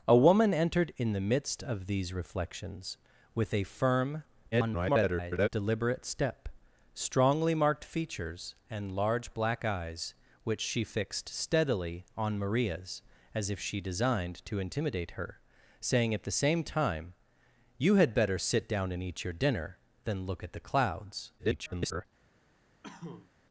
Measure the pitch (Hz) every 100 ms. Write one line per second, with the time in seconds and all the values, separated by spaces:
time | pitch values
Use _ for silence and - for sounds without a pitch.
0 | - 123 147 202 220 160 170 175 160 -
1 | 117 101 98 131 - - - 104 92 101
2 | 90 92 85 95 85 - 92 90 92 -
3 | _ _ _ - 110 107 98 - 131 127
4 | 131 151 - - - 117 113 98 87 135
5 | 98 87 87 90 - 107 101 113 117 127
6 | - - 135 - - - - _ _ -
7 | - 131 131 151 165 160 151 143 - 165
8 | 160 - 85 85 - - _ 107 98 95
9 | 104 120 117 - 110 117 110 95 82 82
10 | - - _ _ - 110 - 120 107 110
11 | 98 - - - - 160 156 104 85 85
12 | - - 110 104 101 117 113 82 92 -
13 | - - _ 113 101 101 - 104 92 87
14 | 127 110 87 87 - 101 92 143 156 90
15 | 85 - 90 - _ _ - _ - 123
16 | 117 107 - - 143 170 156 156 131 80
17 | 82 - _ _ _ _ _ _ 151 202
18 | 147 110 104 92 - 117 - 104 92 90
19 | 92 - 92 85 143 104 80 - _ _
20 | - 95 92 92 107 - - 139 117 82
21 | 98 - - _ 98 85 - 90 - -
22 | - _ _ _ _ _ _ _ - -
23 | 165 117 - _ _